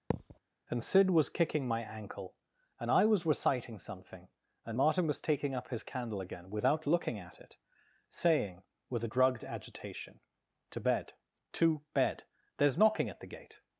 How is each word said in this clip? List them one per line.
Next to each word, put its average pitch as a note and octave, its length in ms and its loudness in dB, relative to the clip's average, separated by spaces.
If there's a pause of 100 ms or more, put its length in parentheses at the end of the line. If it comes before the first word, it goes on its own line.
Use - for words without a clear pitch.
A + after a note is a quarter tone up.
(680)
And A#2+ 140 -2
Sid F#3+ 260 4
was E3 200 4
kicking D3+ 360 0
my A#2 160 -2
ankle G#2+ 540 -8 (440)
and A#2 100 -2
I E3+ 160 6
was G#3 200 2
reciting C3 520 0
something F#2 500 -12 (380)
and A#2 120 -2
Martin D3+ 320 2
was D3 140 -2
taking C#3+ 320 0
up B2 160 -6
his A#2 140 -4
candle A2+ 380 -4
again F2+ 280 -8
without B2 380 0
looking D3 320 0
at F2 200 -12
it - 180 -18 (500)
saying A2 560 0 (260)
with A#2 140 -2
a A#2 40 -4
drugged B2+ 420 2
agitation, - 760 -10 (500)
"To A2+ 100 -6
bed; A2 320 -2 (400)
to D#3+ 300 2 (100)
bed; - 320 0 (320)
there's C#3+ 200 2
knocking F#3+ 320 2
at - 120 -10
the - 60 -10
gate." - 340 -14 (180)